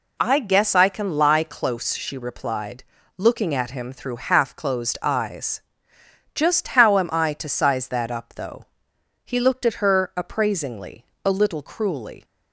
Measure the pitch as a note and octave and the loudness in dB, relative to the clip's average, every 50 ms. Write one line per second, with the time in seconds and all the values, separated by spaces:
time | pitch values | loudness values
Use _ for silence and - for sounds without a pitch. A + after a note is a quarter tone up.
0 | _ _ _ _ F3 G#3+ C4 D4+ A#3+ F3+ F#3+ G3 G#3+ - - F#3 F#3 G3 - - | _ _ _ _ 0 0 0 0 2 2 2 2 2 4 4 4 4 4 4 -2
1 | G#3 G3 D#3 D3 D3+ D3 D3+ D#3 D#3+ - - - - C3 A#2+ A#2 - - - - | -4 -2 2 2 4 4 4 4 0 -4 -6 -4 -2 -2 -2 -2 -6 -6 -6 -6
2 | - - C#3+ C3 A#2+ B2 A#2+ - - A#2+ A2+ G#2+ G#2+ G#2+ G#2 B2+ - _ _ _ | -8 -8 -8 -6 -6 -8 -8 -6 -6 -6 -4 -4 -6 -8 -12 -14 -18 _ _ _
3 | _ _ _ - F#3 A3+ A#3+ - A3 E3+ C#3+ C3 B2 A#2 C3 C3+ A#2+ B2 C3 - | _ _ _ 2 2 2 2 2 -2 -2 0 -2 -2 -4 -4 -6 -6 -8 -10 -8
4 | - C#3 A#2+ A#2+ - - F#3 D#3+ C#3 - - - - C#3 C3 B2 A#2+ - - - | -8 -8 -6 -6 -2 2 2 2 2 2 -6 -6 -4 -2 -2 -2 -2 -4 -6 -4
5 | - D3 C#3+ B2+ A2+ G#2 F2+ E2+ - - - - _ _ _ _ _ _ _ _ | -2 -2 0 0 -2 -4 -8 -10 -8 -8 -10 -10 _ _ _ _ _ _ _ _
6 | _ _ _ _ _ _ _ - D4+ F4 E4+ - - - - C4 A#3 G#3+ G3+ G3 | _ _ _ _ _ _ _ 0 0 0 0 0 -4 0 4 6 6 6 6 4
7 | F3+ - - E3 D#3+ D#3 D3 _ - D3 - - E3 C#3+ C3+ C3 B2+ - B2+ B2 | 2 0 0 0 0 0 -2 _ -8 -8 -2 0 2 2 2 0 -4 -4 -4 -4
8 | A#2 A#2 A#2+ A#2 - _ - - G2+ F2 - - - _ _ _ _ _ _ _ | -2 -2 -4 -8 -8 _ -10 -10 -8 -8 -10 -14 -18 _ _ _ _ _ _ _
9 | _ _ _ _ _ - - B3 A#3+ B3+ B3+ _ - A#3 - - G#3 G3+ F#3+ F#3+ | _ _ _ _ _ -4 -2 2 2 2 2 _ 0 -2 0 2 2 2 2 2
10 | F#3 - _ F3+ F3+ - - - G#3+ G#3 G3+ D#3+ D3+ C3 A#2 G2+ G2 D#2 - - | 0 0 _ -8 -8 -4 -2 0 0 0 0 -2 -4 -6 -6 -8 -10 -10 -12 -16
11 | _ _ _ _ _ G3 F#3+ F#3+ G#3 G3+ - D3+ C#3+ - - - A3 G3+ D#3+ C3 | _ _ _ _ _ -2 2 2 0 0 0 -6 -10 -10 -6 -4 -2 -2 -2 -4
12 | A2 F2 B1 G1+ G1+ _ _ _ _ _ | -6 -10 -12 -14 _ _ _ _ _ _